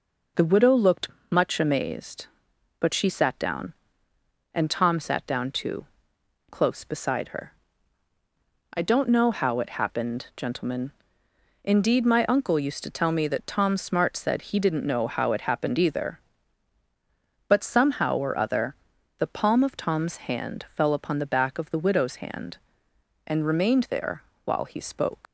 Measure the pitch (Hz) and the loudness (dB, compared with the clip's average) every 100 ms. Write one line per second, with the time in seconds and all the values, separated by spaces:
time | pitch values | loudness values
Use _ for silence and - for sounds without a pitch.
0 | _ _ _ - 165 196 247 262 196 175 | _ _ _ 0 4 6 6 6 4 2
1 | - _ _ 175 180 - 156 139 80 60 | -4 _ _ 2 2 0 0 0 -2 -8
2 | - - - _ _ _ _ _ 165 - | -12 -18 -20 _ _ _ _ _ -2 0
3 | 196 - 139 - 90 69 - - _ _ | -2 2 0 0 -4 -4 -8 -12 _ _
4 | _ _ _ _ _ 165 156 - 180 170 | _ _ _ _ _ -2 -2 2 2 2
5 | - 143 - 131 127 - - - - _ | -2 -4 -2 -2 -2 -4 -6 -6 -10 _
6 | _ _ _ _ _ - 139 - - 156 | _ _ _ _ _ 0 0 0 -10 -6
7 | - 127 - - 143 _ _ _ _ _ | -4 -4 -4 -10 -12 _ _ _ _ _
8 | _ _ _ _ _ _ _ - 175 247 | _ _ _ _ _ _ _ -6 0 0
9 | 269 240 240 - 135 120 117 - 110 - | 2 2 2 0 -2 -2 -4 -4 -4 -2
10 | 117 120 - - 127 120 123 127 131 _ | -4 -6 -8 -8 -8 -4 -6 -4 -6 _
11 | _ _ _ _ _ _ - 208 208 254 | _ _ _ _ _ _ 0 2 4 2
12 | 233 233 - 269 - 156 143 - - - | 4 2 4 0 2 0 0 -6 -12 -2
13 | 165 165 151 139 - - 196 196 - 175 | 0 2 0 -2 -2 0 2 0 0 0
14 | 175 - - - - 202 190 156 143 123 | 0 0 -4 -4 -2 0 0 0 -2 0
15 | 113 - 120 107 - 123 - 127 175 - | -2 -2 0 0 -2 -2 -2 0 0 0
16 | - - _ _ _ _ _ _ _ _ | -6 -10 _ _ _ _ _ _ _ _
17 | _ _ _ _ _ 202 - 247 285 254 | _ _ _ _ _ 2 4 2 2 2
18 | 135 135 139 - 110 113 117 - _ _ | 0 0 -2 -2 0 0 -2 -6 _ _
19 | _ _ 160 - 208 240 269 - - 156 | _ _ -6 0 2 4 2 -2 -2 -2
20 | 165 - - 120 113 - - - 151 147 | -2 -6 -6 -6 -6 -10 -12 0 2 2
21 | - 147 143 131 131 - 160 160 180 185 | -2 -4 0 0 0 -4 -6 -2 0 0
22 | 127 - - - - - _ _ _ _ | 0 -6 -12 -10 -12 -14 _ _ _ _
23 | _ _ - 156 156 160 202 262 - - | _ _ -4 -2 0 0 2 2 0 -4
24 | - - _ _ - - - - - - | -4 -8 _ _ -4 -4 -4 -10 -12 -4
25 | - - - | -4 -4 -20